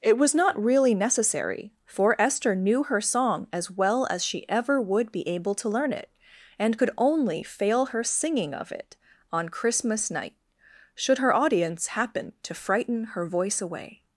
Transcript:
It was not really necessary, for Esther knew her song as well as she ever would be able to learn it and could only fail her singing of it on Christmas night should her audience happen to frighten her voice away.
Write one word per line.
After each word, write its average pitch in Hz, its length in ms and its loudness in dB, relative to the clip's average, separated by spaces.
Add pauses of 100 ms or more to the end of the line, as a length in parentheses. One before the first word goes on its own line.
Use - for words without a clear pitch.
It 226 160 6
was 285 160 4
not 349 280 2
really 247 340 4
necessary, 196 760 0 (120)
for 208 340 2
Esther 226 360 2
knew 202 280 2
her 277 180 0
song 240 520 0
as 175 160 -4
well 196 400 0
as 175 160 -2
she - 240 -6
ever 240 320 2
would 220 300 0
be - 160 -4
able 175 260 -2
to 220 160 -4
learn 247 240 0
it - 160 -8 (480)
and 226 220 0
could 254 200 2
only 254 460 2
fail 226 440 0
her 233 160 -4
singing 240 520 -2
of - 160 -10
it - 240 -12 (380)
on 165 160 -2
Christmas 226 600 -2
night 117 240 -6 (600)
should - 240 2
her 254 140 4
audience 170 560 0
happen - 540 -6
to 165 140 -10
frighten 226 480 -2
her 175 240 -6
voice 180 340 -2
away. - 400 -10 (140)